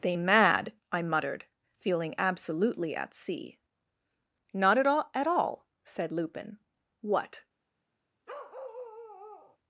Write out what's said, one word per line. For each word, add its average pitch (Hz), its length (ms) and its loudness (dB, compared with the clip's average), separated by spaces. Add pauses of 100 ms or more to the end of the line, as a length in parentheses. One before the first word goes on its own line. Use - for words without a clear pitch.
"They 180 160 0
mad!" 185 580 4 (180)
I 175 120 0
muttered, 151 420 -2 (300)
feeling 165 420 -2
absolutely 175 800 0
at - 180 -6
sea. - 460 -8 (920)
"Not 196 260 4
at 269 80 4
all, 285 260 2
at 285 140 0
all," 320 380 0 (180)
said 160 300 -6
Lupin. 170 480 -6 (420)
"What! 208 420 -2 (2250)